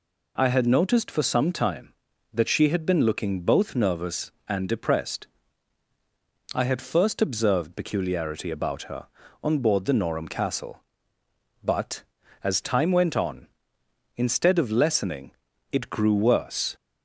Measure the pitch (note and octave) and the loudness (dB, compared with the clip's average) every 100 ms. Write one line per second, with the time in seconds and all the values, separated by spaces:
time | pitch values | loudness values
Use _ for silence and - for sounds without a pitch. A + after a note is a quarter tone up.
0 | _ _ _ - B2+ C3 A#2+ C3 - A#3+ | _ _ _ -2 2 2 4 4 4 0
1 | - - C3+ B2 D3+ - G#2+ E2 - _ | 0 -2 0 2 0 0 -2 -2 -14 _
2 | _ _ _ G#2+ A2 - D3+ C#3+ D#3+ F3 | _ _ _ -2 0 2 2 2 0 2
3 | A2+ G#2+ G2+ F#2+ F2 D3 G#3 B2+ G#2 E2+ | 2 2 -2 0 2 2 2 0 0 0
4 | F2 - - _ - G2 F#2+ A2+ - A#2 | -4 -6 -12 _ -6 -4 -2 -2 0 0
5 | C2 - - _ _ _ _ _ _ _ | -2 -12 -14 _ _ _ _ _ _ _
6 | _ _ _ _ - - B2 C3 - E3+ | _ _ _ _ -8 -4 -2 -2 0 0
7 | G#3+ - F#3+ A2+ A2 F#2+ D#2+ - - G2+ | 0 0 -2 2 2 2 -2 -10 -4 -2
8 | F#2 F2+ D#2+ D#2 F2 D2+ D#2 C#2+ - C2+ | -2 -2 -4 -6 -6 -4 -4 -6 -8 -12
9 | - _ - _ D3+ D3+ A#2 G2+ F#2+ B2+ | -12 _ -20 _ -2 2 2 2 2 2
10 | E2+ D#2+ E2 - G2+ - A#1+ - _ _ | 2 -2 -6 -4 -4 -4 -10 -16 _ _
11 | _ _ _ _ _ _ G2 F2 - - | _ _ _ _ _ _ -2 -2 -2 -10
12 | _ _ _ - G2+ F#2+ - B2+ E3+ F3+ | _ _ _ -4 -2 -2 0 0 2 2
13 | F3 A#2 E2+ B1 - _ _ _ _ _ | 2 0 -2 -6 -18 _ _ _ _ _
14 | _ - B2 - F3 F3+ A#2+ A2 D#3 - | _ -4 -2 2 2 2 2 2 2 0
15 | F#2+ C#2+ C2+ _ _ _ _ C3+ - - | -4 -6 -10 _ _ _ _ -4 -4 0
16 | G#2+ G#2 A2+ G#2 - - - - _ _ | 2 4 4 2 0 -8 -8 -8 _ _